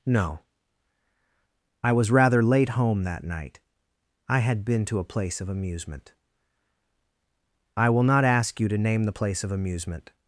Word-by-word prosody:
No. 100 Hz, -, 0 dB, 1.4 s
I 120 Hz, -, +2 dB
was 120 Hz, -2 st, +2 dB
rather 130 Hz, -2 st, +6 dB
late 130 Hz, +3 st, +4 dB
home 115 Hz, -5 st, 0 dB
that 85 Hz, -4 st, -7 dB
night. 80 Hz, -5 st, -10 dB, 0.7 s
I 130 Hz, -, +2 dB
had 115 Hz, -4 st, -1 dB
been 115 Hz, -1 st, -1 dB
to 105 Hz, 0 st, -3 dB
a -, -, -4 dB
place 95 Hz, 0 st, -6 dB
of 95 Hz, -, -8 dB
amusement."" 85 Hz, -6 st, -9 dB, 1.6 s
I 115 Hz, +2 st, +4 dB
will 120 Hz, +1 st, +3 dB
not 135 Hz, +2 st, +5 dB
ask 120 Hz, -3 st, +2 dB
you 110 Hz, -, +1 dB
to 105 Hz, 0 st, -2 dB
name 110 Hz, +1 st, 0 dB
the 105 Hz, -, -1 dB
place 100 Hz, -1 st, -4 dB
of 100 Hz, -, -6 dB
amusement." 90 Hz, -3 st, -7 dB
105 Hz, 160 wpm, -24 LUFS, 95-120 Hz, 1.6 s, rather